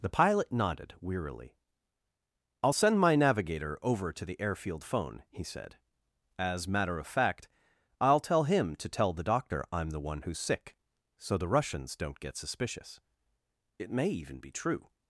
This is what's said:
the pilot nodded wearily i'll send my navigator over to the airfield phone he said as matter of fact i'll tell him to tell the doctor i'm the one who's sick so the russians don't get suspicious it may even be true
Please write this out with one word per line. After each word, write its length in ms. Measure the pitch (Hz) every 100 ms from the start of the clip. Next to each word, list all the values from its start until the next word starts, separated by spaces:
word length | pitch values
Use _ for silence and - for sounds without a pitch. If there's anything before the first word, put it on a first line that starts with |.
the 80 | 101
pilot 440 | - 185 208 -
nodded 440 | 120 98 78 - -
wearily 540 | 90 92 73 58 64 _ _ _ _ _ _ _ _ _ _ _
i'll 100 | 131
send 280 | 143 208 214
my 160 | 175 151
navigator 640 | 139 107 85 80 76 76
over 300 | 123 113 92
to 120 | -
the 160 | 82 -
airfield 440 | 104 92 98 80
phone 400 | - 123 73 55 _
he 120 | -
said 340 | - - 50 - _ _ _ _ _ -
as 300 | 92 90 87
matter 320 | 101 92 85
of 80 | 76
fact 400 | - 117 - - _ _ _ _ _
i'll 180 | 131 147
tell 240 | - 165
him 320 | 151 196 95 73
to 140 | 110
tell 240 | - 101
the 100 | 82
doctor 400 | 87 120 - 73 -
i'm 200 | 87 80
the 100 | 78
one 220 | 73 76
who's 140 | 87 82
sick 380 | - - - _ _ _ _ _
so 200 | - 98
the 100 | 87
russians 480 | 135 143 76 65 -
don't 240 | 76 71
get 160 | 71 -
suspicious 640 | - - 120 - - - _ _ _ _ _ _ _ _
it 100 | 90
may 200 | 120 170
even 300 | 120 69 67
be 120 | 67
true 380 | - - 101 - _